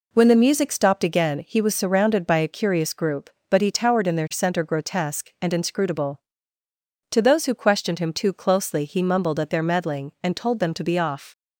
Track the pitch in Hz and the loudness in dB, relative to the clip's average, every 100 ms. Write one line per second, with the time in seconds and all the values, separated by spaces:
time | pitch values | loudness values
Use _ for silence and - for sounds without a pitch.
0 | _ 226 233 233 254 294 285 - 196 196 | _ 4 6 6 4 2 -2 2 2 2
1 | 175 170 160 143 - 220 214 - 190 190 | 0 0 0 -2 -4 -2 0 -2 0 2
2 | 214 208 170 160 160 - 214 175 156 - | 2 0 2 0 0 -2 0 0 -2 -4
3 | 165 143 - _ _ 190 208 - 240 233 | -4 -4 -10 _ _ 2 2 0 0 2
4 | 180 165 156 - 185 175 160 160 - 190 | 0 -2 -4 -4 -2 -2 -2 -4 -4 -4
5 | 151 - - _ 175 170 170 - 196 156 | -4 -6 -12 _ -4 -2 -4 -4 -4 -2
6 | 143 143 _ _ _ _ _ _ _ _ | -4 -6 _ _ _ _ _ _ _ _
7 | _ 233 226 311 285 226 214 202 - 170 | _ 2 4 2 0 0 0 0 -2 -4
8 | 165 - 202 - - 190 - 156 147 190 | -4 -2 -2 -2 0 0 0 -4 -2 -2
9 | 180 185 170 151 151 165 160 180 170 143 | 0 0 0 -2 -2 -2 0 -2 -2 -6
10 | 139 _ 180 180 240 226 170 160 165 175 | -8 _ -6 -4 -4 -2 -2 -2 -2 -2
11 | 160 170 - _ _ | -2 -6 -14 _ _